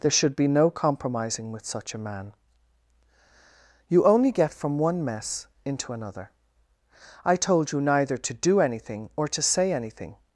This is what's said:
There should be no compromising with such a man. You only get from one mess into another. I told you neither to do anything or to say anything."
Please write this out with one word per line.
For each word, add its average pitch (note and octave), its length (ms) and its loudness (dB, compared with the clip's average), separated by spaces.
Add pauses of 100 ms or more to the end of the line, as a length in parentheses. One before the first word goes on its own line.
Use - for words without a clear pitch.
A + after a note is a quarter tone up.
There D3+ 100 2
should C#3 240 2
be C#3+ 120 2
no D3 220 4
compromising A#2+ 800 -4
with A2 140 -14
such - 280 -10
a A2+ 60 -10
man. G#2 340 -10 (1500)
You E3+ 180 4
only A#3+ 260 6
get D#3+ 220 0
from D3 240 -4
one E3 280 -2
mess - 420 -8 (160)
into C#3 300 -8
another. G2+ 380 -12 (920)
I F3+ 120 4
told E3+ 360 2
you C#3+ 100 -2
neither C#3+ 360 2
to - 160 -8
do F3+ 260 2
anything A2+ 560 -2
or D#3 120 -2
to - 140 -6
say F#3 300 0
anything." A2 460 -8 (180)